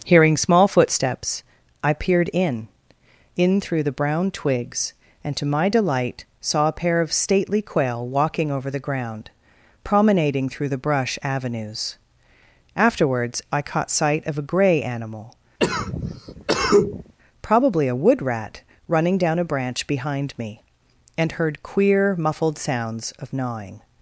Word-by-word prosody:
Hearing 160 -3 +8
small 175 +9 +6
footsteps, 485 - +1 0.4
I 145 +1 +3
peered 175 +3 +1
in 130 -12 -1 0.7
in 185 +3 +3
through 165 -4 -2
the 145 -2 -2
brown 150 +7 0
twigs, 130 -9 -2 0.3
and 145 -2 -6
to - - -2
my 150 +6 +1
delight 140 - 0 0.2
saw 150 -1 +2
a 155 - 0
pair 170 +1 0
of 165 -2 -1
stately 195 +5 +2
quail 125 - -2
walking 150 +4 0
over 135 -1 -4
the 140 +1 -5
ground, 125 -6 -6 0.5
promenading 170 -11 +3
through 140 +2 -5
the 140 - -2
brush 135 -1 -1
avenues. 120 -5 -5 0.8
Afterwards 135 - +2
I 145 - 0
caught - - -3
sight 155 0 +1
of 160 -2 -5
a 150 - -3
gray 175 +1 +3
animal, 115 -2 -9 2.1
probably 220 - +3
a 125 - -1
wood 230 - +4
rat, 115 -5 -5 0.3
running 170 +3 +2
down 170 -2 +1
a 175 - +1
branch 130 -5 -3
behind 140 -1 -4
me, 110 -2 -10 0.5
and 165 -1 0
heard 160 -3 -3
queer 200 0 +3
muffled 155 -1 -1
sounds 115 -1 -4
of 135 - -13
gnawing. 115 -5 -7
150 Hz, 135 wpm, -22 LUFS, 125-175 Hz, 2.1 s, Hearing